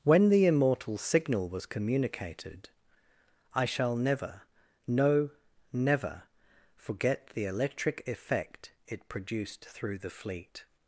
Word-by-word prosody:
When 175 +8 +8
the 200 -2 +8
immortal 130 -8 +3
signal 125 - +1
was 95 +1 -8
communicated, 120 +3 -4 0.8
I 130 -1 +2
shall 120 0 0
never, 135 +3 -1 0.5
no, 145 +4 +4 0.4
never, 135 +2 0 0.5
forget - - -2
the 105 - -2
electric 125 +9 -2
effect - - -4 0.2
it - - -11
produced 105 +1 -7
through 100 -4 -7
the - - -8
fleet. 90 -2 -10
125 Hz, 110 wpm, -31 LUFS, 105-140 Hz, 0.8 s, When